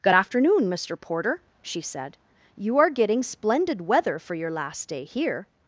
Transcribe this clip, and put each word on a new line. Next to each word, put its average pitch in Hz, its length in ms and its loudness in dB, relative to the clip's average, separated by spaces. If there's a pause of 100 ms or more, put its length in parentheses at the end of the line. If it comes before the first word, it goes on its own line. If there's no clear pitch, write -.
"Good 196 120 6
afternoon, 247 560 4
Mister 175 260 -6
Porter," 170 460 -4 (200)
she - 200 -8
said. 143 340 -10 (400)
"You 226 220 -2
are 311 120 6
getting 233 320 2
splendid 254 600 -2
weather 190 360 0
for - 160 -10
your 165 160 -6
last 156 380 -8
day 135 160 -8
here." 196 420 -4 (240)